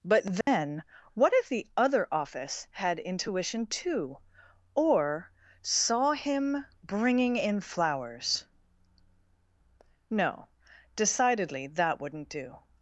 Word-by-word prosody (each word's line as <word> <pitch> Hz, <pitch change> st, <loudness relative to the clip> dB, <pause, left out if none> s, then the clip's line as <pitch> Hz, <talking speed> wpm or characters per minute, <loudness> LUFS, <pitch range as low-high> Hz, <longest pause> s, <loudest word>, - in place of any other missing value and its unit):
But 200 Hz, +5 st, +5 dB
then, 185 Hz, -, 0 dB, 0.3 s
what -, -, +5 dB
if -, -, +3 dB
the 235 Hz, -6 st, -3 dB
other 265 Hz, +3 st, +4 dB
office 145 Hz, -2 st, -4 dB
had 175 Hz, -4 st, -1 dB
intuition, 185 Hz, +4 st, -3 dB
too, 215 Hz, -, -3 dB, 0.6 s
or 150 Hz, -, +2 dB, 0.3 s
saw 235 Hz, -, +4 dB
him 280 Hz, -1 st, -1 dB, 0.2 s
bringing 245 Hz, +6 st, +2 dB
in 205 Hz, -1 st, +1 dB
flowers! 140 Hz, -10 st, -1 dB, 1.6 s
No, -, -, -1 dB, 0.4 s
decidedly 205 Hz, -, +2 dB
that 160 Hz, +2 st, 0 dB
wouldn't 145 Hz, +1 st, -10 dB
do. 130 Hz, -3 st, -10 dB
185 Hz, 100 wpm, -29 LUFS, 150-245 Hz, 1.6 s, But